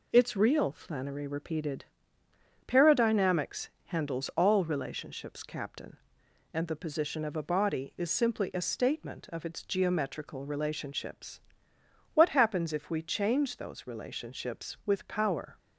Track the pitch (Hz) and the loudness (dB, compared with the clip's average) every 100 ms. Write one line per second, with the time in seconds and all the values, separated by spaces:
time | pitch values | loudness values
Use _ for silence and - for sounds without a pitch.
0 | _ 240 240 196 220 311 160 - - 143 | _ 4 6 2 4 4 0 -2 -6 -4
1 | 139 143 143 143 - 160 147 139 - _ | -4 -4 -4 -6 -4 -4 -2 -6 -12 _
2 | _ _ _ _ _ _ - 262 311 254 | _ _ _ _ _ _ 2 6 8 8
3 | 226 214 190 170 - - - _ _ 170 | 4 4 4 4 0 -8 -12 _ _ -2
4 | 147 131 - - 185 214 160 143 123 - | 0 -2 -2 2 4 4 2 -2 -4 -8
5 | - - - - - - 107 - - - | -10 -12 -12 -12 -10 -8 -8 -8 -16 -16
6 | _ _ _ _ _ 160 165 156 165 151 | _ _ _ _ _ -4 -4 -4 -4 -2
7 | 147 156 151 156 151 180 208 143 135 - | -2 -2 -4 -4 0 0 2 -2 -6 -6
8 | 170 - 233 - 196 175 - - 254 311 | -4 0 0 0 -2 -2 -4 0 0 0
9 | 151 123 - 170 160 - - 180 180 180 | -6 -10 -8 -6 -6 -8 -6 0 2 2
10 | 135 - 147 135 139 147 151 151 139 139 | -2 -6 -8 -8 -6 -2 -2 -4 -6 -8
11 | 78 - - - _ _ _ _ _ _ | -8 -12 -16 -18 _ _ _ _ _ _
12 | _ - 349 285 226 185 170 151 - 160 | _ 4 6 6 4 2 -2 -4 -2 -4
13 | 160 - 208 269 285 - 92 71 - 113 | -2 -2 0 2 0 -4 -10 -10 -10 -8
14 | 80 - 117 127 127 113 - - - 196 | -8 -8 -10 -8 -6 -6 -10 -8 -2 -2
15 | - - 214 147 - - _ | -2 -2 0 -2 -6 -18 _